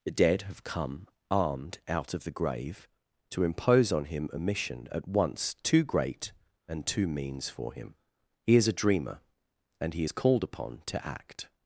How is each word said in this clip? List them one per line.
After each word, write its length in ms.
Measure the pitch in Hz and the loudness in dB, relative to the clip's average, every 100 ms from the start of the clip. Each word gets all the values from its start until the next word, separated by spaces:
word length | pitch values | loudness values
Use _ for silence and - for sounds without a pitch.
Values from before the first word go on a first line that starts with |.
The 60 | - | -6
dead 320 | 82 85 95 | 4 4 4
have 200 | 95 - | -2 -12
come 440 | - 87 69 71 101 _ _ | -8 -4 -4 -6 -12 _ _
armed 500 | 98 82 67 73 - - | 2 2 -2 -8 -12 -4
out 260 | 82 71 | -4 -4
of 100 | 85 | -6
the 80 | 85 | -6
grave 560 | - 80 60 69 92 - _ _ _ _ | -2 -2 -2 -8 -10 -18 _ _ _ _
to 140 | - | 0
impose 480 | 85 82 - 127 110 | 0 2 6 6 6
on 140 | 78 | 0
him 240 | 71 78 76 | -2 -4 -4
a 60 | - | -2
mission 500 | 90 101 - 62 60 | -2 -2 -6 -8 -6
at 160 | 80 - | -8 -2
once 480 | 101 82 - - - | 0 0 -2 -8 -6
too 220 | - 160 | 4 4
great 480 | 151 85 67 - - - _ _ - | 4 0 0 -6 -12 -14 _ _ -8
and 180 | 80 | -6
too 220 | - - 92 | -2 0 0
means 420 | 73 69 67 - | -2 -4 -6 -10
for 240 | - 60 | -8 -8
him. 220 | 64 53 - _ _ _ _ - | -8 -14 -16 _ _ _ _ 6
He 80 | |
is 120 | 120 107 | 6 6
a 60 | |
dreamer, 460 | 98 104 95 62 50 _ _ _ _ _ _ | 2 2 2 0 -10 _ _ _ _ _ _
and 140 | 82 | -4
he 120 | 82 | -2
is 100 | 78 | -2
called 300 | - 127 123 | 2 4 4
upon 400 | - - 57 58 - | 0 -6 -8 -8 -6
to 180 | - | -6
act. 440 | - 65 - - - _ | -6 -10 -12 -18 -18 _